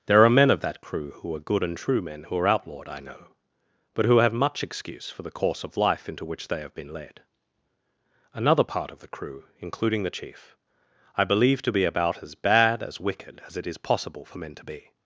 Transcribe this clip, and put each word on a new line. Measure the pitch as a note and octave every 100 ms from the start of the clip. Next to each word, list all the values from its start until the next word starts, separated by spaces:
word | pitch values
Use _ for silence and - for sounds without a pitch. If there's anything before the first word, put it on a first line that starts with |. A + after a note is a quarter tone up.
| -
"There | G#2+
are | A#2
men | B2+ C#3
of | F2
that | D#2+ -
crew | - E2+ D2 -
who | F2
are | D#2
good | - G2+
and | F2+ E2
true | - B2+
men | E2+ D2+
who | - F2+
are | F#2
outlawed, | G#2+ E2 C#2+ -
I | C#2+
know, | C2+ - - _ _ _ _ _ _
but | -
who | A2 A#2+
have | A#2
much | A#2 C#3+ -
excuse | - - - B1+ -
for | -
the | E2+
course | - F#2+ D#2+
of | - -
life | G#2 D#2+ -
into | D#2+
which | D#2+ D#2+ -
they | E2
have | D2
been | - C#2+
led. | D#2+ D2 - _ _ _ _ _ _ _ _ _ _ _
Another | B2 B2 D#3
part | - F#2 D2+
of | -
the | -
crew, | - D#2 C2+ - _
including | F2 - A2+ G#2+
the | F#2
chief, | - C#2 - - _ _ _ _ _ _
I | -
believe | G2 G#2 B2+ C3+
to | -
be | G2+
about | F2+ E2 E2+ -
as | D2+
bad | D2+ G2 A2 A2+ A2+
as | - -
wicked | F#2+ - - -
as | - F2+
it | F2
is | D#2+
possible | - A2+ - D2+
for | C#2+ F2+
men | D#2
to | D2+
be." | - D2+ _ _